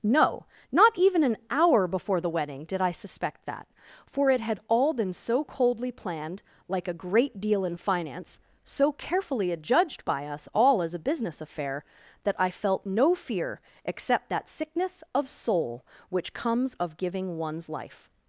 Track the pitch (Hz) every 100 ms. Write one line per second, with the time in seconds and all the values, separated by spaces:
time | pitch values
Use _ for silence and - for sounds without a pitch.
0 | 208 285 175 98 - - _ 285 440 -
1 | 381 359 277 220 _ 262 339 233 180 180
2 | - 185 170 160 147 139 160 185 185 170
3 | 190 - 156 _ - 113 - _ - -
4 | _ - 277 254 220 208 - 233 294 262
5 | 190 180 - 247 302 - 247 226 247 240
6 | 202 160 156 190 _ _ - 185 180 175
7 | 180 202 269 202 208 202 185 170 - 180
8 | 160 127 - - _ _ - - 294 -
9 | - 370 381 247 180 165 156 277 349 -
10 | - 143 147 147 - - 254 226 165 170
11 | 160 220 202 - 156 - 143 139 _ -
12 | - _ - - 185 - 202 190 196 196
13 | 294 349 - 196 139 107 _ _ - -
14 | - 247 _ 175 - - 302 339 359 -
15 | - - 262 - - 185 127 120 _ -
16 | _ 180 - - 233 233 254 - 175 156
17 | 180 185 185 165 156 160 160 147 - -
18 | _ _